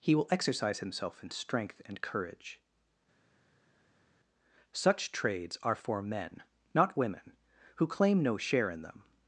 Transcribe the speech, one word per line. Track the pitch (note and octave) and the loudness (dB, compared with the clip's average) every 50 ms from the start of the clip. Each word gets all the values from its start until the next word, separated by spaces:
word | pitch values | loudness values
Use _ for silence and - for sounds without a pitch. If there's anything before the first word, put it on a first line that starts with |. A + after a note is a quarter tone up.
He | - - D#3 | 4 4 4
will | D3+ D3+ - | 4 4 2
exercise | F3+ F#3 - - C3 - A#2 G#2+ G2+ - | 0 0 2 -2 0 0 -2 -2 -2 -2
himself | G2 F#2+ - - G2+ F2 - - | -6 -8 -6 -6 -6 -6 -6 -8
in | - F2 | -14 -12
strength | - - - - - A#2+ G#2+ F#2+ - - - | -10 -10 -6 -4 -4 -4 -4 -4 -10 -16 -12
and | - G2+ - | -12 -10 -8
courage; | - - - G#2+ F2+ E2+ - _ - - - _ _ _ _ _ _ _ _ _ _ _ _ _ _ _ _ _ _ _ _ _ _ _ _ _ _ _ _ _ _ _ _ _ _ _ _ _ _ _ _ _ _ _ | -8 -6 -4 -4 -4 -4 -10 _ -16 -16 -16 _ _ _ _ _ _ _ _ _ _ _ _ _ _ _ _ _ _ _ _ _ _ _ _ _ _ _ _ _ _ _ _ _ _ _ _ _ _ _ _ _ _ _
such | - - - F#3 G3+ - - - | -10 2 4 4 4 4 -4 -8
trades | - - - A2+ G2 F2+ F2 E2+ - - | -6 -2 0 0 0 -2 -6 -8 -10 -4
are | - A#2+ G#2+ | -2 -2 -2
for | - - - A2 G2+ | -2 -2 -4 -2 -2
men | G2+ G#2 G#2+ G#2 F2 E2 - - - _ _ _ _ _ _ | -2 -4 -4 -4 -6 -8 -12 -16 -20 _ _ _ _ _ _
not | D#3 F3+ F#3+ - | 4 4 4 4
women, | C#3 B2+ G#2+ F#2+ - - - _ _ _ _ _ _ - - _ | 0 0 0 -2 -8 -14 -20 _ _ _ _ _ _ -20 -20 _
who | - E3 | -2 -2
claim | D#3+ - - G3 G3+ G3+ F#3+ D3 | -2 2 2 4 6 6 4 4
no | B2+ A2 | 4 2
share | F#2+ - - C#3+ B2+ A2 | 0 0 0 2 2 2
in | F#2+ E2+ E2 | 0 -4 -6
them. | D#2+ F2+ - G#2 G#2 _ _ _ _ | -12 -14 -16 -18 -20 _ _ _ _